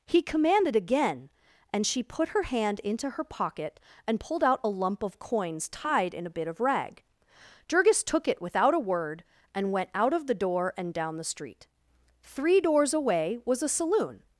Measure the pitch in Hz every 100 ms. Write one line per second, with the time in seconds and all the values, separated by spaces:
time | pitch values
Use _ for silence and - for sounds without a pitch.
0 | - 339 - 311 311 403 349 220 175 262
1 | 247 131 135 _ _ _ _ 208 214 254
2 | - - 320 - 359 247 214 208 202 226
3 | 277 - 302 - 175 - 151 - - -
4 | - 233 - 311 277 254 220 190 185 202
5 | 202 - - 226 175 160 - - 302 277
6 | 185 180 175 170 160 165 254 240 127 -
7 | _ _ _ - - - - 339 381 -
8 | - 320 294 - 175 196 226 330 202 175
9 | 156 160 - _ _ 196 196 190 185 190
10 | 240 339 277 196 190 180 185 - 175 165
11 | 160 160 160 - 143 - - _ _ _
12 | _ _ - - 311 381 330 302 294 311
13 | 269 175 160 240 - 254 302 - 330 415
14 | 156 117 _